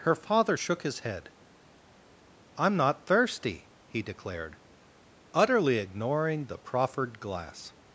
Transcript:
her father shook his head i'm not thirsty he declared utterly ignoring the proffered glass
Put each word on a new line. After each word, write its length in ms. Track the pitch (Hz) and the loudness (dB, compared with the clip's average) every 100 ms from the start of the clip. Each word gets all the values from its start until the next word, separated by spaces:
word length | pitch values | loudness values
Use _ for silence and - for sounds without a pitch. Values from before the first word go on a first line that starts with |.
her 140 | 165 | 2
father 420 | 160 - 220 220 | 0 2 2 4
shook 300 | 175 - 170 | 0 -2 -2
his 160 | 147 - | -2 -6
head 320 | 117 92 - - - - - - - - - - - - - - | -6 -8 -10 -20 -20 -20 -20 -20 -20 -20 -20 -20 -20 -20 -18 0
i'm 180 | 175 196 | 2 4
not 300 | 135 147 - | 2 2 2
thirsty 640 | 202 233 - 117 82 - - - | 4 4 0 -6 -6 -14 -20 -6
he 160 | 120 | -6
declared 560 | 104 98 101 87 80 - - - - - - - - | -6 -8 -8 -8 -8 -12 -20 -20 -20 -20 -20 -20 -4
utterly 460 | 156 220 240 147 117 | 2 4 4 4 2
ignoring 720 | 98 98 117 147 156 156 127 | -2 -4 -2 0 0 -2 -6
the 100 | 85 | -10
proffered 600 | - 127 131 - 127 113 | -4 0 0 -2 -6 -6
glass 540 | 104 90 80 - - - - | -8 -6 -8 -14 -18 -20 -20